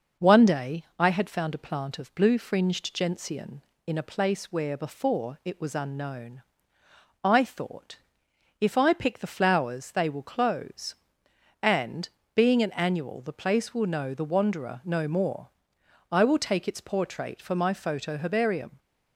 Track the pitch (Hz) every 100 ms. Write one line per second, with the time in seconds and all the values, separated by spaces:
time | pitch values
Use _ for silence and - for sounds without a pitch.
0 | _ _ 175 214 220 147 127 165 _ -
1 | 175 180 202 - 160 151 - 147 139 -
2 | 135 - 208 240 - 196 185 175 - -
3 | 175 175 - 143 - 143 _ _ - 156
4 | 151 - 196 196 - 165 147 143 156 -
5 | 269 190 117 143 180 - 156 151 143 139
6 | 143 127 117 127 _ _ _ _ _ -
7 | _ _ 190 233 254 - 135 - _ -
8 | _ _ _ _ _ _ 214 - 285 339
9 | 254 - 190 - 185 180 123 127 - 190
10 | 165 143 - - 240 156 - - - -
11 | _ _ _ _ _ _ 214 170 117 139
12 | 175 _ _ - 240 247 208 - 180 180
13 | 131 - 127 - 185 220 - 233 208 156
14 | 135 131 151 180 208 180 123 123 185 170
15 | 156 175 180 - - _ _ _ _ _
16 | _ 185 233 302 - 185 185 - - 196
17 | 175 - 123 - - 180 180 190 175 147
18 | - 151 165 214 233 175 - - _ _
19 | _